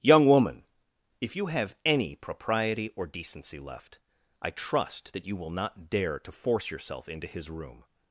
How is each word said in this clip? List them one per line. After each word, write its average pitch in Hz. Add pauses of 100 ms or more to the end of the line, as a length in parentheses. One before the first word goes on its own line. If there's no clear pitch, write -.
"Young 151
woman, 135 (560)
if 117
you 196
have 143
any 117
propriety 110
or 95
decency 80
left, 67 (420)
I 85
trust -
that 95
you 98
will 85
not 90
dare 90
to -
force 117
yourself 73
into 80
his 78
room." 73 (280)